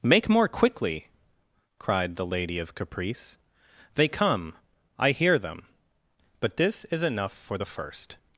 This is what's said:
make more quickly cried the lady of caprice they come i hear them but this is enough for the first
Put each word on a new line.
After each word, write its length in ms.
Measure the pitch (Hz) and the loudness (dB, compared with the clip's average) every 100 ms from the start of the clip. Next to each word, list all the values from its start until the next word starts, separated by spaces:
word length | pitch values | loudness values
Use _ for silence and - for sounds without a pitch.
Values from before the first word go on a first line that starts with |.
make 240 | 117 190 - | 6 4 6
more 200 | 220 220 | 4 4
quickly 640 | - 165 - 104 80 - _ _ _ _ _ _ _ | 4 2 2 -4 -4 -10 _ _ _ _ _ _ _
cried 380 | - 95 90 | -2 0 0
the 100 | 87 | -4
lady 320 | 90 90 87 85 | -4 -2 -2 -4
of 160 | 82 | -6
caprice 640 | - 92 - 90 117 - - _ _ _ - - | -8 -8 -6 -6 -6 -12 -20 _ _ _ -20 -8
they 140 | - 151 | 0 0
come 480 | - 208 104 80 - _ _ _ - | 2 2 2 -4 -14 _ _ _ 0
i 140 | 131 | 2
hear 260 | 131 170 156 | 4 2 2
them 300 | 87 78 - _ _ _ _ _ _ _ | 0 -10 -18 _ _ _ _ _ _ _
but 180 | 113 - | -4 0
this 280 | 180 - | 0 -2
is 180 | - 165 | -6 -2
enough 300 | 165 107 98 | -2 -2 -4
for 260 | - - 98 | -8 -8 -6
the 80 | |
first 500 | 98 - 73 - - - _ | -6 -8 -10 -12 -16 -20 _